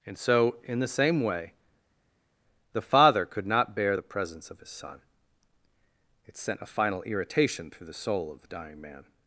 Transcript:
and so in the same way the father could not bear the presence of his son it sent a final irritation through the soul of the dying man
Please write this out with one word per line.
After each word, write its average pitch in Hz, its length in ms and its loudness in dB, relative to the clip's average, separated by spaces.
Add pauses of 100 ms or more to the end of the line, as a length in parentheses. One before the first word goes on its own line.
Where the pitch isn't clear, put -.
and 101 120 -12
so 120 460 4
in 120 160 -4
the 127 80 0
same 147 340 2
way 87 320 -2 (1200)
the 113 80 0
father 131 440 6
could 95 200 -6
not 110 300 0
bear 101 220 2
the 95 80 -2
presence 85 480 -8
of 82 100 -18
his - 100 -18
son - 300 -14 (1200)
it - 120 -20
sent - 260 -6
a 104 40 -10
final 101 360 0
irritation 101 680 0
through 82 200 -16
the 78 40 -14
soul 90 380 -4
of 73 100 -16
the - 60 -20
dying 78 340 -12
man 71 240 -16 (220)